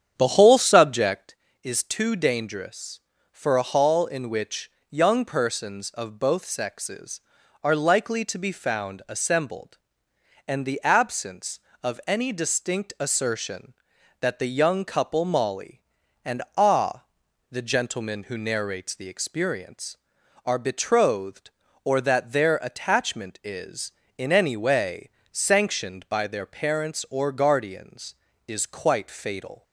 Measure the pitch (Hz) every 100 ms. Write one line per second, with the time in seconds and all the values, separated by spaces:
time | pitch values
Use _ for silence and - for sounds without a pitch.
0 | _ - 127 - 214 254 - 196 147 120
1 | 101 101 - _ _ _ 131 120 - -
2 | 220 214 147 120 110 101 92 - - -
3 | _ _ _ - 151 127 127 143 147 160
4 | 175 139 120 110 104 - - _ _ 143
5 | 175 240 240 156 117 - 107 98 98 -
6 | 113 107 131 180 - - 101 - - 98
7 | - - _ _ _ _ 147 156 160 202
8 | 214 226 220 185 196 180 131 110 98 95
9 | - 110 - 165 135 92 - _ _ _
10 | _ _ _ _ - 139 135 139 147 202
11 | 247 - 98 90 - - _ _ 127 117
12 | - 214 254 185 160 - - 185 202 -
13 | 143 - 127 113 - 92 - _ _ _
14 | _ _ 127 - 127 127 156 190 190 151
15 | 127 156 175 156 107 95 - - _ _
16 | _ _ 131 123 - - 208 156 98 -
17 | _ _ _ _ _ 123 117 127 123 123
18 | 110 104 95 117 110 110 101 95 - -
19 | 95 - - 151 185 110 90 - - -
20 | _ _ _ _ - 123 123 - - 233
21 | 180 104 95 - - _ _ _ 135 135
22 | 127 127 120 139 160 156 123 - - 220
23 | - 117 95 - 104 92 87 - - _
24 | _ - 131 190 175 110 117 135 98 87
25 | - _ _ - - 202 208 - 95 92
26 | - 107 107 104 95 - 151 156 156 -
27 | - 135 143 135 139 139 104 92 - -
28 | - _ _ _ - 107 - - 160 123
29 | - - - 98 - - _